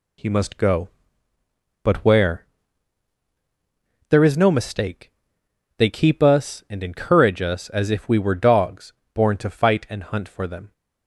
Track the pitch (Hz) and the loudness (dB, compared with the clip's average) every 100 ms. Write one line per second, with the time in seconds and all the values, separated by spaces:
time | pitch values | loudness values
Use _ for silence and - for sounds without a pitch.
0 | _ _ 110 104 98 - 101 85 90 _ | _ _ -4 -2 -4 -2 -2 -2 -6 _
1 | _ _ _ _ _ _ _ _ - 98 | _ _ _ _ _ _ _ _ -2 0
2 | 110 110 92 82 _ _ _ _ _ _ | 2 2 2 -4 _ _ _ _ _ _
3 | _ _ _ _ _ _ _ _ _ _ | _ _ _ _ _ _ _ _ _ _
4 | _ 151 156 143 190 143 - - 98 - | _ 4 4 4 2 0 -4 -8 -8 -10
5 | - _ _ _ _ _ _ _ 110 - | -20 _ _ _ _ _ _ _ -2 2
6 | 160 151 147 143 - - _ 101 92 - | 0 4 2 2 -2 -18 _ -10 -10 -12
7 | - 175 117 90 90 90 - 104 101 107 | 0 4 4 0 -6 -6 -6 -6 -2 -4
8 | - 110 98 92 120 113 90 - - _ | 0 -2 0 0 2 2 0 -10 -20 _
9 | _ - 107 98 95 - 113 110 - 107 | _ -2 -2 -2 -8 -2 0 0 -6 -14
10 | 87 107 95 - 92 87 104 _ _ _ | -8 -10 -10 -10 -10 -10 -18 _ _ _